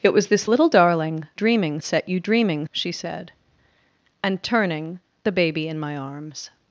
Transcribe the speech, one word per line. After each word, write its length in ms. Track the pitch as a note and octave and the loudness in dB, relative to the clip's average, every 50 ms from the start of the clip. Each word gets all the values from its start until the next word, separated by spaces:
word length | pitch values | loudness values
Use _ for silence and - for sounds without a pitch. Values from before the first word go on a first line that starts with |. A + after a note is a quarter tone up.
| - | 4
"It 100 | G3 - | 4 4
was 140 | G#3+ F3+ | 4 2
this 220 | - G3+ - - | 4 0 0 2
little 220 | G#3+ A3+ B3+ D#4+ E4 | 0 4 4 4 6
darling 560 | - G3 F3 F3 E3+ E3 D#3 D#3+ D#3+ D#3+ D#3 - | 6 6 6 6 4 2 0 -2 -4 -6 -8 -10
dreaming 480 | _ - G3+ A3+ A#3 A3 F3+ D3+ D3 D#3 | _ -2 0 2 2 2 0 0 -2 -4
set 260 | - - - D#3 - - | -4 -2 -2 -2 -2 -2
you 100 | F#3 F#3 | -4 -4
dreaming," 480 | E3+ G3+ A3 A#3 A3+ G3 D#3 D3 D3+ D3+ - | 0 0 2 2 2 2 0 -2 -4 -6 -6
she 180 | - - F3 | -6 -6 -6
said, 400 | E3+ - - E3+ E3 E3 F3 E3 _ _ _ _ _ _ _ _ _ _ _ _ _ _ _ _ _ _ | -8 -8 -8 -8 -8 -10 -12 -16 _ _ _ _ _ _ _ _ _ _ _ _ _ _ _ _ _ _
and 220 | - G3 F#3+ F3+ - | -2 -2 -2 -2 -2
turning, 560 | - A3+ A#3 G#3 F3+ D#3+ D3+ D#3 D#3+ F3+ F3+ _ _ _ _ _ | 0 0 2 2 2 -2 -4 -6 -8 -10 -14 _ _ _ _ _
the 80 | G#3+ F3+ | -2 2
baby 340 | F#3 F3 D#3+ D#3 D#3+ D#3 | 2 2 2 0 -2 -6
in 140 | D#3+ D#3+ D#3 | -4 -6 -6
my 160 | D3+ D3 C#3+ | -6 -6 -6
arms. 540 | C#3+ C3+ C#3 C#3 D3 D3+ D#3 C#3 - - - _ _ _ _ | -6 -8 -8 -10 -12 -14 -14 -14 -16 -16 -18 _ _ _ _